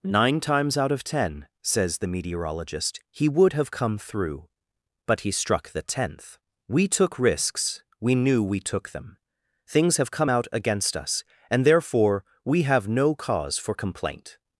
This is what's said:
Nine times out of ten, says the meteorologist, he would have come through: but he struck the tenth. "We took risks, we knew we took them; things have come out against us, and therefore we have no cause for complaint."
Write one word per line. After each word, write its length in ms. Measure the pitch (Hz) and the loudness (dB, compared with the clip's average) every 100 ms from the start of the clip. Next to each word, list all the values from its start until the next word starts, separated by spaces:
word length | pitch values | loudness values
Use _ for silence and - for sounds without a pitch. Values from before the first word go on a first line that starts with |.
Nine 360 | 95 104 120 151 | 0 2 2 2
times 380 | - 143 143 143 | 0 0 0 0
out 140 | 135 | 0
of 120 | 139 | -2
ten, 440 | - 151 92 73 - _ | -2 -2 -2 -4 -16 _
says 380 | - 113 92 - | -2 0 0 0
the 80 | 92 | -2
meteorologist, 920 | 90 87 85 82 78 80 78 - - _ | -2 -4 -4 -4 -6 -6 -6 -6 -8 _
he 160 | - 151 | 0 2
would 260 | 147 190 | 6 4
have 180 | 151 139 | 4 -4
come 280 | - 117 104 | -2 -2 -2
through: 500 | - 107 85 71 - _ _ _ _ _ - | -6 -4 -4 -4 -14 _ _ _ _ _ -2
but 140 | 110 | -2
he 100 | 101 | 0
struck 380 | - - 90 - | -4 0 -2 -2
the 120 | - | -10
tenth. 560 | - - 101 82 - - _ _ - | -6 -4 -4 -6 -20 -20 _ _ -4
"We 180 | 131 196 | 0 0
took 320 | - 185 - | 2 0 2
risks, 640 | 123 76 - - - - _ _ | 2 2 -4 -4 -6 -8 _ _
we 160 | 117 | 0
knew 260 | 127 131 123 | 2 4 2
we 200 | 98 98 | 2 -2
took 300 | - 98 - | -2 -6 -6
them; 260 | 69 67 - _ _ _ _ _ | -14 -14 -20 _ _ _ _ _
things 300 | 151 175 - | 2 2 2
have 140 | 131 | -2
come 200 | - 151 | 0 0
out 200 | 123 - | 0 0
against 460 | 110 110 101 - 78 | -2 0 0 -2 -6
us, 260 | 73 - - _ _ | -6 -8 -8 _ _
and 140 | 120 | 2
therefore 600 | 131 165 - 120 107 101 _ _ | 6 4 4 2 4 2 _ _
we 180 | - 170 | 0 0
have 260 | 139 131 101 | 2 0 2
no 260 | 120 143 | 2 2
cause 420 | 151 - 98 71 - | 0 -2 -2 -2 -6
for 180 | - | -4
complaint." 600 | 104 101 - 80 67 - - _ | -4 -4 -4 -6 -8 -20 -20 _